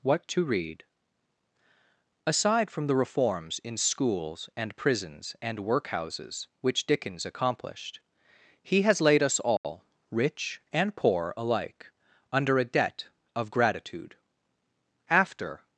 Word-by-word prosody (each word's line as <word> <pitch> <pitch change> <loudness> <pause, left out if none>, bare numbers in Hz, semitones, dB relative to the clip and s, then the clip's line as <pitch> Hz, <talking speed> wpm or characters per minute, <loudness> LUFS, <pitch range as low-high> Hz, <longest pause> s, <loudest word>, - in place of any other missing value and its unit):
WHAT 145 +6 +2
TO 180 - +1
READ. 85 - -3 1.4
Aside 210 +7 +3
from 155 -3 -4
the 140 - +3
reforms 120 - 0
in 115 0 -9
schools 90 - 0
and 110 -2 -5
prisons 95 - -2
and 115 -2 -4
workhouses 100 - -3
which 130 - +1
Dickens 100 - -1
accomplished, 125 -2 -4 0.6
he 190 +1 +4
has 210 -2 +5
laid 150 -2 +7
us 140 -2 +4
all, - - -2 0.3
rich - - -2
and 185 +7 +1
poor 85 -1 +1
alike, 115 -3 -3 0.4
under 135 0 +3
a 130 - +3
debt 120 - 0 0.3
of 115 -2 -4
gratitude. - - 0 0.9
After - - +3
125 Hz, 120 wpm, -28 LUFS, 105-150 Hz, 1.4 s, laid